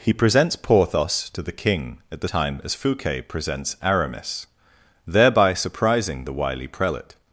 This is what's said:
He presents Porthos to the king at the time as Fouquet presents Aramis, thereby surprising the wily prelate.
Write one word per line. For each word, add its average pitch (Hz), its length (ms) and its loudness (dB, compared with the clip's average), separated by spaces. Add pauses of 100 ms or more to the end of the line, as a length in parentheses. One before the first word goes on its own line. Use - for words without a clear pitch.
He 110 100 2
presents 123 420 4
Porthos 85 800 2
to 90 80 -6
the 82 100 -8
king 69 460 -2 (120)
at 80 120 -10
the 90 80 -4
time 73 400 -2
as - 80 -6
Fouquet 87 480 -4
presents 71 640 -6
Aramis, 78 640 -2 (600)
thereby 104 460 6
surprising 92 720 -2
the 69 80 -8
wily 67 340 -4
prelate. - 480 -4 (180)